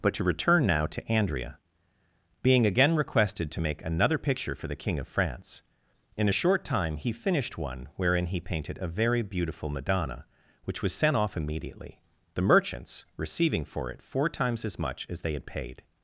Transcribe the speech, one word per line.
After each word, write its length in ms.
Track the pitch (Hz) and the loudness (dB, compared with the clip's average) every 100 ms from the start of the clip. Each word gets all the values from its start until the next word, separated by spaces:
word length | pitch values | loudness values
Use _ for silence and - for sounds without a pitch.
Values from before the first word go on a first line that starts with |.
But 120 | 104 | 2
to 80 | - | 2
return 420 | 90 80 - 175 | 0 2 2 4
now 220 | 117 78 78 | 4 2 0
to 200 | - - | -4 -2
Andrea: 520 | 113 98 69 60 - _ _ _ _ _ _ _ _ | 0 0 -2 -6 -12 _ _ _ _ _ _ _ _
being 240 | 127 127 | 4 6
again 300 | 110 92 143 | 6 4 4
requested 560 | 160 143 117 104 - 80 | 4 2 2 2 0 -4
to 100 | - | 0
make 240 | 80 78 | -2 -2
another 340 | 82 82 117 156 | -2 2 2 2
picture 380 | 143 131 - 69 | 0 -2 -4 -6
for 120 | 73 | -6
the 120 | 73 | -4
King 180 | - 78 | -2 -2
of 120 | 67 | -2
France, 520 | - 87 60 - - _ _ _ _ _ - | 0 0 -2 -10 -12 _ _ _ _ _ 0
in 140 | 104 | 2
a 100 | 95 | 4
short 260 | 170 190 | 2 2
time 340 | - 117 82 76 | 0 -2 0 -2
he 160 | 123 | -4
finished 440 | - - 165 - - | -2 0 0 -2 -4
one 320 | 71 64 67 - | -6 -6 -12 -2
wherein 300 | 90 90 87 | 2 2 2
he 120 | 90 | -2
painted 380 | - 80 78 73 | -2 -4 -4 -6
a 80 | 85 | -4
very 360 | 85 113 120 | 0 0 0
beautiful 480 | 107 90 82 - 76 | -2 -2 -2 -2 -6
Madonna, 560 | 71 67 95 71 58 - _ _ _ | -4 0 0 0 -6 -14 _ _ _
which 180 | - - | -8 -2
was 100 | 98 | -2
sent 240 | - 156 123 | 2 2 2
off 180 | 107 | 0
immediately, 680 | - 76 78 67 - 71 - _ _ _ | -2 -4 -4 -6 -12 -16 -16 _ _ _
the 80 | - | 0
merchants 600 | 95 185 185 62 - - - - | 6 6 4 -8 -6 -8 -8 -6
receiving 480 | 80 - 165 98 | -4 0 2 2
for 240 | 71 - 64 | -2 -4 -6
it 140 | 58 | -8
four 260 | - 131 160 | -8 -4 -2
times 380 | - 127 117 110 | -2 -2 -2 -4
as 120 | - | -2
much 280 | 73 64 - | -4 -4 -8
as 120 | 85 | -4
they 100 | 80 | -4
had 140 | 73 | -4
paid. 400 | - - 62 65 _ _ | -6 -8 -8 -12 _ _